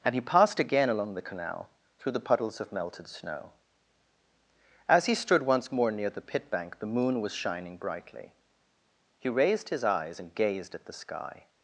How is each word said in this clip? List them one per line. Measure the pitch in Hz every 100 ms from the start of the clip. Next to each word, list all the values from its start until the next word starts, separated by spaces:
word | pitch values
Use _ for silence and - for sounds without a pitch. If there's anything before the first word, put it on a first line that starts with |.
And | 127
he | 123
passed | 120 175 208 -
again | 131 139 131
along | 107 104
the | 92
canal | - 92 85 85 92 _ _ _
through | 135
the | 123
puddles | - 123 110 -
of | 107
melted | 101 87 - 85
snow. | - 85 76 - _ _ _ _ _ _ _ _ _ _ _ _ _ -
As | 170
he | 202
stood | 233 - 170
once | 135 131 -
more | 127 117
near | 107 104
the | -
pit | - 139 -
bank | 90 87 -
the |
moon | 107 117 127 127
was | 104
shining | - 104 87 87 90
brightly. | 98 85 - 58 - _ _ _ _ _ _ _ _ _
He | 131
raised | 120 160 214 -
his | 147
eyes | 113 92 80 85
and | 87
gazed | - 107 95 87
at | - -
the |
sky. | - - 78 - - _ _